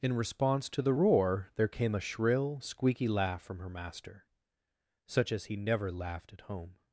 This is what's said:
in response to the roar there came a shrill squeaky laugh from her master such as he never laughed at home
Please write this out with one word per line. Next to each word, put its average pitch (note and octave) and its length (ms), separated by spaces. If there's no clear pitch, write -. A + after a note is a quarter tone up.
in B2+ 120
response C3+ 560
to - 120
the C3 140
roar G2 640
there A2 120
came A2+ 260
a G#2 60
shrill C3 600
squeaky B2+ 480
laugh F#2+ 340
from F#2 160
her F#2 100
master F2+ 580
such - 260
as G#2 140
he G#2 100
never G2+ 340
laughed F2 400
at - 120
home F2+ 360